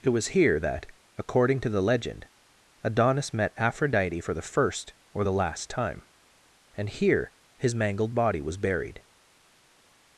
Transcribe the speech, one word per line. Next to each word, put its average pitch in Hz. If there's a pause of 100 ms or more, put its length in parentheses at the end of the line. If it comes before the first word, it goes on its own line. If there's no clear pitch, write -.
It 139
was 117
here 120
that, 76 (320)
according 127
to 127
the 104
legend, 98 (560)
Adonis 120
met 107
Aphrodite 110
for 87
the 82
first - (200)
or 101
the 95
last 92
time, 110 (720)
and 107
here 117 (240)
his 120
mangled 110
body 110
was 82
buried. 95 (1120)